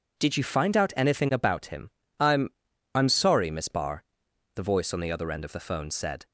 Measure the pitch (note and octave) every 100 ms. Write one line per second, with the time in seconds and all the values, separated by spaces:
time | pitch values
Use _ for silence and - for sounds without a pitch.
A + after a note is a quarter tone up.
0 | _ _ D3+ D3 C3 C3+ F3 G#3 G3 -
1 | C3+ C#3+ C#3 C3 G#2+ E2+ - D2 - _
2 | _ _ D3 C#3+ C3 _ _ _ _ C3+
3 | C3+ - F#3+ D3 E2 D#2 - E2+ D2 D2+
4 | _ _ _ _ _ - G2 F#2+ E2 F2+
5 | E2+ D#2+ E2 D#2 D#2 - - E2+ D2+ -
6 | D#2+ C2+ -